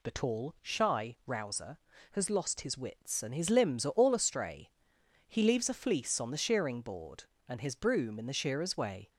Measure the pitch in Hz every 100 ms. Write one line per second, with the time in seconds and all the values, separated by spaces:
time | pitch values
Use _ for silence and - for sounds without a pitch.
0 | 113 - 135 110 135 - - - 220 123
1 | 113 117 - 117 104 98 87 156 _ -
2 | - 202 190 202 - - 139 131 120 -
3 | - - 110 143 170 240 214 120 139 -
4 | 262 240 - 131 92 71 - _ _ _
5 | _ _ _ 226 214 240 240 247 - 147
6 | - - 120 151 - 220 151 120 113 90
7 | 78 - - _ - 120 135 - 226 240
8 | 113 107 117 135 147 135 185 - 110 95
9 | 104